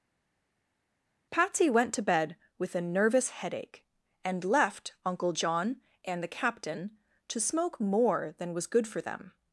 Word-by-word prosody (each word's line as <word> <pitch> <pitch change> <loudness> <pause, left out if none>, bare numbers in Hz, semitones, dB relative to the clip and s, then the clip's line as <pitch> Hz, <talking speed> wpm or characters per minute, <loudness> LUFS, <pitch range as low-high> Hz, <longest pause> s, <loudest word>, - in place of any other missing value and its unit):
Patsy 355 0 +4
went 240 0 +4
to 245 - 0
bed 165 -4 +2 0.2
with 180 0 -5
a 180 - 0
nervous 215 +9 +3
headache - - -9 0.4
and 185 -1 -2
left 280 +10 +2
Uncle 180 -1 -1
John 170 - 0 0.2
and 180 -2 -5
the 170 - -7
captain 215 -5 -3 0.3
to 235 - -4
smoke 325 +8 +1
more 205 -6 +2
than 175 -1 -6
was 175 0 -3
good 235 +2 +2
for 175 -7 -6
them. 185 - -9
195 Hz, 145 wpm, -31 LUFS, 175-245 Hz, 0.4 s, Patsy